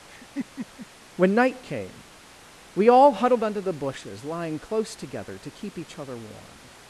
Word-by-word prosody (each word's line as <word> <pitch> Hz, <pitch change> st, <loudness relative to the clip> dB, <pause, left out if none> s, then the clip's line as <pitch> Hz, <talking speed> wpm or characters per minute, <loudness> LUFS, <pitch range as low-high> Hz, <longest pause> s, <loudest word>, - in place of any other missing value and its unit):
When 185 Hz, +3 st, +3 dB
night 255 Hz, +1 st, +1 dB
came -, -, -12 dB, 0.7 s
we 195 Hz, +5 st, +1 dB
all 270 Hz, +4 st, +9 dB
huddled 250 Hz, -2 st, +1 dB
under 210 Hz, -1 st, -3 dB
the 190 Hz, -2 st, -5 dB
bushes, 135 Hz, -8 st, -10 dB
lying 160 Hz, 0 st, -8 dB
close 220 Hz, +8 st, -6 dB
together 130 Hz, -, -13 dB
to 125 Hz, -, -16 dB
keep 200 Hz, +4 st, -14 dB
each 165 Hz, -, -14 dB
other 135 Hz, -5 st, -12 dB
warm. 110 Hz, -2 st, -20 dB
185 Hz, 150 wpm, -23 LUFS, 140-225 Hz, 0.7 s, all